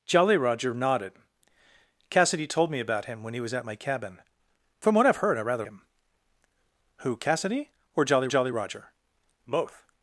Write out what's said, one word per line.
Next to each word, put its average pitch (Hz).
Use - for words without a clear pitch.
Jolly 185
Roger 123
nodded. 123
"Cassidy 165
told 160
me 139
about 110
him 113
when 113
he 120
was 117
at 123
my 107
cabin. 107
From 214
what 226
I've 247
heard 190
I 110
rather 113
him." -
"Who 127
Cassidy, 190
or 156
Jolly 131
Jolly 127
Roger?" 107
"Both." 135